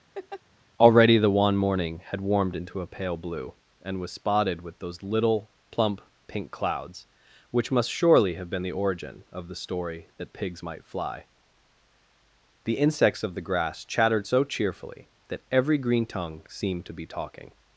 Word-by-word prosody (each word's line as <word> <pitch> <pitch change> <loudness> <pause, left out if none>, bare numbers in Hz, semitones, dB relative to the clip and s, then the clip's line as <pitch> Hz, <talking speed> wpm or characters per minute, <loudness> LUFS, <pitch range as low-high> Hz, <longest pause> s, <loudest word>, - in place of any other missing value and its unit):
Already 115 0 +10
the 105 -2 +5
wan 100 0 +4
morning 95 -4 0
had 100 - -5
warmed 100 -2 +1
into 90 +2 -7
a - - -7
pale 90 -1 -5
blue 85 -6 -8 0.3
and 95 +1 -6
was 90 -1 -7
spotted 105 -4 0
with 85 -1 -14
those 85 +1 -9
little 110 +1 0 0.2
plump 105 -4 0 0.3
pink - - -8
clouds - - -5 0.4
which 120 +2 -1
must 120 -2 +2
surely 135 - +5
have 90 +1 -10
been 95 -1 -3
the 90 - -4
origin 95 -2 -4
of 90 -1 -10
the 90 - -11
story 85 -2 -6
that - - -11
pigs 90 -5 -7
might - - -10
fly. - - -7 1.4
The 115 +2 -1
insects 150 -3 +3
of 100 -5 -4
the - - -7
grass - - -2
chattered 110 -2 +2
so 130 +5 +3
cheerfully 105 -9 -5 0.2
that - - -8
every 130 +4 +4
green 120 -4 +1
tongue 85 -7 -7
seemed 95 -4 -5
to - - -12
be 85 -2 -10
talking. - - -10
100 Hz, 165 wpm, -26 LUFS, 90-115 Hz, 1.4 s, Already